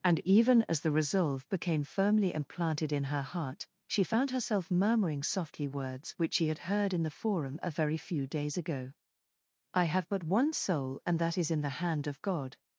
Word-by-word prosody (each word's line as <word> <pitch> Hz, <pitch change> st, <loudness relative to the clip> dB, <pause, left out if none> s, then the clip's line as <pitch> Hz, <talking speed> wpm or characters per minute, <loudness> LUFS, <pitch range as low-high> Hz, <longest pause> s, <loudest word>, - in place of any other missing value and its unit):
And 175 Hz, -3 st, +4 dB
even 230 Hz, +5 st, +7 dB
as 165 Hz, -3 st, 0 dB
the 160 Hz, -, +1 dB
resolve 150 Hz, -2 st, +1 dB
became 170 Hz, -5 st, 0 dB
firmly 195 Hz, +5 st, +2 dB
implanted 155 Hz, 0 st, -2 dB
in 140 Hz, -1 st, 0 dB
her 145 Hz, +1 st, -1 dB
heart, 145 Hz, -1 st, -5 dB, 0.2 s
she 200 Hz, -, +2 dB
found 235 Hz, +8 st, +1 dB
herself 210 Hz, -7 st, -1 dB
murmuring 185 Hz, -5 st, +2 dB
softly 155 Hz, -3 st, -2 dB
words 135 Hz, 0 st, -6 dB
which 165 Hz, -2 st, -1 dB
she 165 Hz, -, +3 dB
had 155 Hz, 0 st, -2 dB
heard 200 Hz, +1 st, 0 dB
in 170 Hz, -, +1 dB
the 160 Hz, -, -1 dB
Forum 155 Hz, -4 st, -3 dB
a 175 Hz, -, -2 dB
very 155 Hz, 0 st, 0 dB
few 155 Hz, -5 st, -3 dB
days 145 Hz, +1 st, -3 dB
ago. 140 Hz, -7 st, -4 dB, 0.8 s
"I 180 Hz, -1 st, +4 dB
have 175 Hz, +1 st, 0 dB
but 195 Hz, -4 st, -2 dB
one 230 Hz, -, +3 dB
soul 140 Hz, -, -2 dB
and 175 Hz, -1 st, +2 dB
that 165 Hz, 0 st, 0 dB
is 170 Hz, -3 st, 0 dB
in 155 Hz, -2 st, +1 dB
the 145 Hz, 0 st, -4 dB
hand 155 Hz, -4 st, -1 dB
of 140 Hz, -1 st, -7 dB
God!" 145 Hz, -9 st, -3 dB
165 Hz, 195 wpm, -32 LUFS, 145-190 Hz, 0.8 s, even